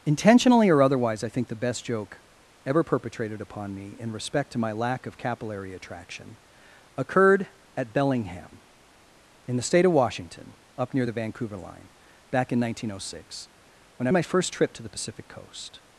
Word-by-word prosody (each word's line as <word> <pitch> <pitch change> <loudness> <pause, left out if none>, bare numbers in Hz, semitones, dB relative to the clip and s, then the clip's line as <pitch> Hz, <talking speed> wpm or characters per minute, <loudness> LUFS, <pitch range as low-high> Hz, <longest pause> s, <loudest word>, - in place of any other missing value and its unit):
Intentionally 225 - +7
or 155 -6 +7
otherwise, 120 -5 +2
I 120 - -3
think 120 +1 -4
the 115 - -9
best 125 +1 -4
joke 110 -5 -7 0.4
ever 165 +5 +3
perpetrated 115 -7 -4
upon 105 -1 -10
me 100 +1 -13
in 115 -1 -8
respect 135 +7 -4
to - - -8
my 110 -2 -1
lack 120 +3 -4
of - - -12
capillary 105 -6 -7
attraction 90 - -15 0.6
occurred 195 +8 +5 0.3
at 130 -4 -5
Bellingham, 120 -11 -2 0.9
in 125 0 -2
the - - -3
State 175 +9 +4
of 185 - +6
Washington, 115 - -1 0.2
up 125 +2 -4
near 130 -3 +1
the 120 - -3
Vancouver 110 -1 -7
line, 85 -4 -17 0.4
back 125 0 0
in 120 - +2
nineteen 115 -2 -4
oh 95 - -11
six, 95 - -11 0.5
when 125 - -2
I - - +2
my 180 - +5
first 180 +3 0
trip - - 0
to - - -14
the - - -13
Pacific - - -9
Coast. - - -15
120 Hz, 175 wpm, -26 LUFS, 110-140 Hz, 0.9 s, Intentionally